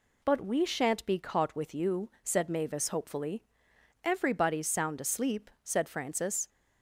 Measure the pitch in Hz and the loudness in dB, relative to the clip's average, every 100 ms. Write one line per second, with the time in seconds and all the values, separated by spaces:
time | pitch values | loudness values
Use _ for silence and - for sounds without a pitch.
0 | _ _ - 277 190 262 349 - 240 220 | _ _ 0 0 2 0 0 2 2 2
1 | - 185 - 175 156 151 151 147 185 180 | 0 -2 0 0 0 -2 -6 -2 0 0
2 | 214 _ - 190 170 160 156 147 - 165 | -4 _ 0 2 2 -2 -2 -2 -2 -2
3 | - 147 147 214 _ _ _ _ _ _ | -4 -6 -4 -6 _ _ _ _ _ _
4 | - 370 285 214 165 156 156 - 156 143 | -4 0 0 2 2 2 0 0 0 -2
5 | - - 262 143 - _ - 180 160 165 | -4 0 0 -2 -6 _ -2 0 0 -4
6 | 135 - 180 - - _ _ _ | -6 -4 -2 -2 -6 _ _ _